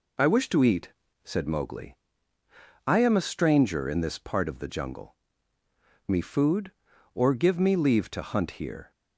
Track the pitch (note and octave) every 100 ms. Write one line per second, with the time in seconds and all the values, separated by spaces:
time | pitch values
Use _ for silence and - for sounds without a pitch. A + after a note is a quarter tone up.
0 | _ - C#3+ A3+ - D#3+ B2+ F2 - _
1 | _ _ - F#2 D2 D2+ C#2 A#1 - _
2 | _ _ _ _ _ - - _ - F#3
3 | A#3+ G#3 - - D#3+ D3+ A#2 E2 C2 D#2+
4 | E2 - - G#2 D#2+ C2+ C#2+ E2+ C2+ B1
5 | G1+ _ _ _ _ _ _ _ _ _
6 | - F#2 - - C#3+ G3 F#3+ _ _ _
7 | _ - B2+ B2 E3+ F3 F#3+ F#3+ C#3+ A2+
8 | F2+ - - A2 E2+ - C#2 - - _
9 | _